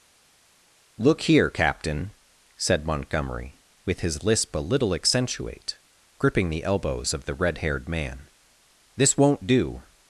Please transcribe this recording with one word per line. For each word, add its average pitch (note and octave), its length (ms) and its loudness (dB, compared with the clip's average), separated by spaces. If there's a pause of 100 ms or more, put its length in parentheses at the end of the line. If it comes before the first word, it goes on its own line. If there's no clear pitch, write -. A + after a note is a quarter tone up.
(1000)
"Look D3+ 200 4
here, B2 280 4
Captain," D#2 600 0 (460)
said E2 280 0
Montgomery, C#2 760 -4 (240)
with F#2 140 -2
his D#2 240 -4
lisp A2 320 0
a - 20 -2
little F#2+ 380 0
accentuate, - 840 -4 (400)
gripping G#2+ 320 2
the D#2+ 140 -4
elbows D#2 500 -2
of C#2+ 120 -8
the C#2+ 100 -4
red E2+ 220 0
haired C#2 340 -4
man, C#2 400 -6 (680)
"this C3+ 220 2
won't C#3+ 280 4
do!" E2 360 2 (280)